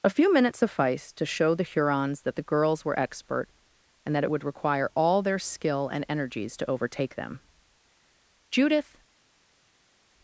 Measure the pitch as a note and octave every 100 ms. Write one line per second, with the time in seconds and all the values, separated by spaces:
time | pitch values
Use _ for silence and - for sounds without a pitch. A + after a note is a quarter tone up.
0 | - - F4+ D#4+ B3 - A3+ - C3+ C3
1 | - - D#3 - D#3+ E3+ F3 D#3+ D3 C#3
2 | C#3 C#3+ C3 C3+ C#3+ D3+ D#3 D#3 D3+ C#3
3 | C3 - - B2+ - _ _ _ _ _
4 | - D3 C#3+ D3+ C#3 - D3+ C#3 C3+ -
5 | E3 F#3+ G3 F#3+ - - D#3+ C#3 C#3 D3
6 | - D3+ C3 A#2 G#2 - D3 C3 A#2+ -
7 | C3+ - A#1 - _ _ _ _ _ _
8 | _ _ _ _ _ - C#4+ D4+ - -
9 | _ _ _ _ _ _ _ _ _ _
10 | _ _